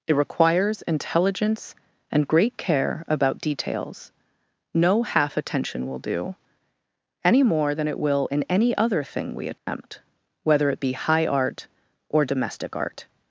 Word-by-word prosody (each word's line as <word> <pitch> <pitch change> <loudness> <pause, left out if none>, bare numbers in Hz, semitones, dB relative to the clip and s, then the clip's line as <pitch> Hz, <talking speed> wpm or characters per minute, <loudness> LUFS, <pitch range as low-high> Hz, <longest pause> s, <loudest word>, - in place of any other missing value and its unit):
It 155 - +4
requires 170 +8 +2
intelligence 195 +7 0 0.4
and 150 -1 +2
great 185 +10 +3
care 160 0 -1
about 140 -3 +1
details: 150 -3 -4 0.6
no 180 +7 +4
half 145 -10 +1
attention 65 +1 -3
will 65 -1 -6
do, 90 - -4 0.9
any 270 +3 +6
more 155 - +2
than 150 0 -1
it - - -3
will 140 -2 +1
in 145 +1 -1
any 225 +7 +3
other 210 -8 +2
thing 135 - -6
we - - -6
attempt, - - -9 0.4
whether 150 -2 +4
it 140 - -2
be 130 -2 -1
high 160 +4 +2
art 130 -2 -1 0.4
or 150 -1 +3
domestic 130 -1 -4
art. - - -5
155 Hz, 145 wpm, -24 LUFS, 140-185 Hz, 0.9 s, any